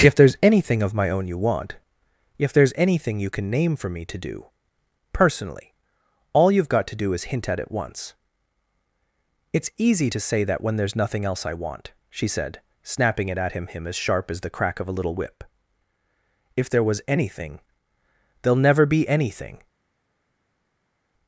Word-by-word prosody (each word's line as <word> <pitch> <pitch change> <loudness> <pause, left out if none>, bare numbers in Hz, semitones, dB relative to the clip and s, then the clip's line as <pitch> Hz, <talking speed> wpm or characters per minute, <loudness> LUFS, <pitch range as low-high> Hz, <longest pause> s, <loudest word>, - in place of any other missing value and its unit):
"If 145 -2 +10
there's 135 -3 +8
anything 190 - +5
of 100 +1 -1
my 100 -2 +1
own 95 0 -3
you 85 -1 -7
want, 110 +4 -2 0.6
if 145 -2 0
there's 140 -4 +6
anything 160 - +1
you 100 -1 -3
can 100 0 -6
name 160 +5 +1
for 115 - -7
me 85 -2 -8
to - - -10
do, - - -11 0.7
personally, - - 0 0.6
all 170 +6 +7
you've 190 -9 +2
got 115 - +2
to - - -9
do 100 -3 -2
is 90 - -4
hint 125 -5 -6
at - - -2
it - - -9
once." - - -8 1.4
"It's - - 0
easy 215 - +3
to 110 -2 -3
say 105 0 0
that 95 +2 -3
when 110 -1 -2
there's 100 0 -2
nothing 105 -1 -2
else 95 -2 -3
I 80 - -4
want!" 85 0 -10 0.2
she - - -4
said, - - -4 0.2
snapping 100 -2 0
it 90 - -5
at 90 -1 -3
him 90 +1 -8
him 85 -1 -11
as 85 +1 -7
sharp 90 -1 -1
as 85 - -7
the 90 -2 -8
crack - - -3
of - - -6
a 95 - -5
little 85 -3 -3
whip. - - -8 1.1
"If 130 0 -1
there 120 -2 +3
was 105 -2 -1
anything" 90 - -3 0.8
"There'll 125 0 +3
never 145 +2 +6
be 155 +1 +2
anything!" 145 -6 -2
110 Hz, 180 wpm, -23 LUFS, 95-140 Hz, 1.4 s, If